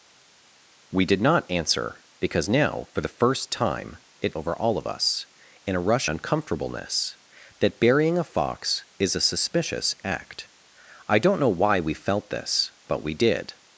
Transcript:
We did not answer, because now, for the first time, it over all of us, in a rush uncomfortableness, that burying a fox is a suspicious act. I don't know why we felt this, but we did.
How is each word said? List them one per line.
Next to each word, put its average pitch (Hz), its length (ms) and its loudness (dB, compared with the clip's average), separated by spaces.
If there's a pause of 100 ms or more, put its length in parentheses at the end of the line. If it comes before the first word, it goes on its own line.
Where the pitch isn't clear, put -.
(920)
We 95 120 4
did 95 160 4
not 147 300 2
answer, 76 540 -2 (160)
because 87 280 0
now, 107 440 0
for - 80 -2
the 76 80 -6
first - 420 0
time, 64 480 -4 (220)
it - 160 -2
over 80 220 -4
all 110 220 0
of 73 100 -4
us, - 400 -4 (400)
in 95 80 -2
a 90 60 0
rush 110 280 0
uncomfortableness, 76 1080 -4 (440)
that 104 180 2
burying 151 400 4
a 170 40 0
fox - 600 -4 (140)
is 95 160 0
a 87 60 -2
suspicious - 800 -2
act. - 460 -8 (580)
I 110 120 4
don't 180 200 4
know 139 100 4
why 98 300 4
we 78 140 0
felt - 380 -2
this, - 420 -2 (160)
but 71 160 -2
we 80 100 -4
did. 101 400 0 (240)